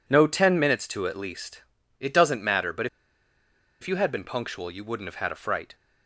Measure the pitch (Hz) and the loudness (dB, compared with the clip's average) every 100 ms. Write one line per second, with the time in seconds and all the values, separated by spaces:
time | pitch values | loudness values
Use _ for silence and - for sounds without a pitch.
0 | _ 139 151 151 190 180 147 123 - 104 | _ 6 6 6 4 6 4 2 -2 -4
1 | 90 80 98 85 - - _ _ _ _ | -4 -4 -10 -10 -16 -18 _ _ _ _
2 | 135 170 170 123 104 98 90 87 113 _ | 0 4 4 2 0 0 -2 -6 -8 _
3 | _ _ _ _ _ _ _ _ - 185 | _ _ _ _ _ _ _ _ -6 -2
4 | 196 117 90 123 117 - 87 90 104 113 | 0 -2 -6 -8 -6 -8 -8 -10 -8 -8
5 | 98 - 92 80 - 92 - - _ _ | -8 -6 -6 -4 -4 -4 -6 -20 _ _